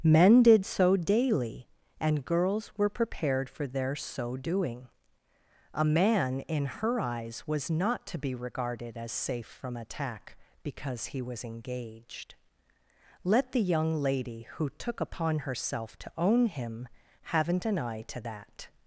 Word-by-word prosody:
Men 175 +10 +10
did 225 -5 +9
so 185 0 +4
daily, 180 - +1 0.3
and 155 -3 +1
girls 185 +7 0
were 205 0 +4
prepared 150 - -1
for 145 - -5
their 135 +1 -2
so 125 -3 -5
doing. 130 -5 -3 0.9
A 155 - +1
man 155 - +3
in 150 -1 -2
her 220 - -1
eyes 115 - -5
was 150 -2 -2
not 190 +10 0
to - - -6
be 135 -2 -3
regarded 120 -1 -5
as 115 0 -7
safe 120 -2 -2
from 125 -2 -9
attack 120 - -8 0.3
because 130 -5 -5
he 135 - -6
was 125 -2 -6
engaged. 115 -1 -9 0.9
Let 245 +8 +3
the 255 - +2
young 160 -5 +1
lady 125 -5 -2
who 150 -3 -2
took 240 - -6
upon 160 -3 -1
herself 120 -4 -4
to - - -12
own 220 +9 +4
him 125 - -6 0.4
haven't 175 +4 +1
an 215 -4 +1
eye 115 -5 -5
to 125 - -7
that. 110 -3 -11
140 Hz, 145 wpm, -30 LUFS, 120-180 Hz, 0.9 s, Men